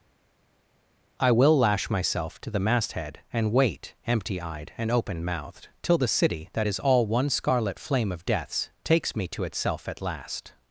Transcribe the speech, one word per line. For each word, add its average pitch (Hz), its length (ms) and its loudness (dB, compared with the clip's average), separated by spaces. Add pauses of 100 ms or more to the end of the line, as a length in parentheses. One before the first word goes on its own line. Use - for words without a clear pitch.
(1200)
I 127 120 4
will 139 260 6
lash 104 320 2
myself 90 520 -2
to - 80 -8
the 101 100 0
masthead 95 580 0 (140)
And 110 200 0
wait 123 420 0 (120)
Empty 107 340 -2
eyed 80 380 -8
and 113 120 -2
open 98 340 0
mouthed, 82 440 -6 (140)
Till 170 160 2
the 127 80 2
city 92 460 0
that 107 160 0
is 101 120 0
all 127 280 4
one 127 240 0
scarlet 117 480 0
flame 117 340 0
of 85 120 -8
deaths - 460 -2 (140)
Takes - 320 0
me 95 120 -2
to 98 160 -4
itself - 440 -4
at 85 140 -8
last. 80 500 -8 (180)